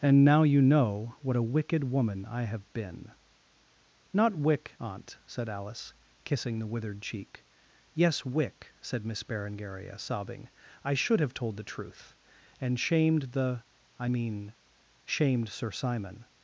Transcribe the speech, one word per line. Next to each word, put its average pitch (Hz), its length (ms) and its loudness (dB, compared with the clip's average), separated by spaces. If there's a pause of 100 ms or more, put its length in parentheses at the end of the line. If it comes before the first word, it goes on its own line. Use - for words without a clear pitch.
And 139 240 8
now 151 180 8
you 143 180 6
know 120 600 4
what 131 140 0
a 120 80 2
wicked 147 480 0
woman 107 340 0
I 117 180 -6
have 107 300 -6
been." 98 380 -8 (1000)
"Not 214 240 2
wick, 151 440 0
aunt," 98 460 -10
said 117 220 -6
Alice, 104 460 -10 (300)
kissing 120 360 -2
the 110 80 -6
withered 107 340 -6
cheek. - 440 -12 (480)
"Yes, 165 320 0
wick," 127 460 -4 (100)
said 110 240 -6
Miss 110 180 -6
Berengaria, 101 760 -8
sobbing, 104 500 -8 (340)
"I 143 120 -2
should 214 240 0
have 135 140 0
told 110 240 -4
the 104 60 -10
truth - 520 -14 (440)
and 123 200 0
shamed 160 540 2
the 127 300 -2 (360)
I 123 100 -2
mean 110 460 -4 (500)
shamed 127 460 0
Sir 110 220 -6
Simon. 110 520 -6 (200)